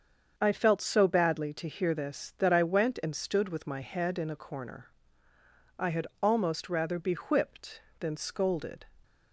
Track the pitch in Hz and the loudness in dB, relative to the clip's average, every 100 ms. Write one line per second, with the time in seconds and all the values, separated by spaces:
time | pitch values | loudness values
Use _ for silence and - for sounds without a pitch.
0 | _ _ _ _ 208 202 220 202 - 214 | _ _ _ _ 0 4 2 2 2 4
1 | 190 175 170 156 151 151 165 - 175 156 | 4 4 2 0 -4 -6 -10 -2 -2 -2
2 | 143 135 - _ 190 175 170 190 240 - | -6 -8 -16 _ 4 4 6 4 2 0
3 | 160 147 - 196 196 160 - 135 120 180 | -4 -4 0 0 0 -4 -6 -8 -6 -2
4 | 175 180 156 151 - 139 120 - - _ | -2 -2 -6 -8 -10 -10 -8 -12 -18 _
5 | _ _ _ _ _ _ _ - 180 165 | _ _ _ _ _ _ _ -4 -2 -2
6 | 156 _ 202 226 175 160 - 170 160 175 | -6 _ 2 4 2 -2 -2 -2 0 -2
7 | 185 170 - 294 - - - - _ _ | -2 -4 0 0 0 -8 -18 -18 _ _
8 | 165 151 - - 190 170 104 - - - | -6 -6 -8 -2 0 0 -6 -12 -18 -20
9 | _ _ _ | _ _ _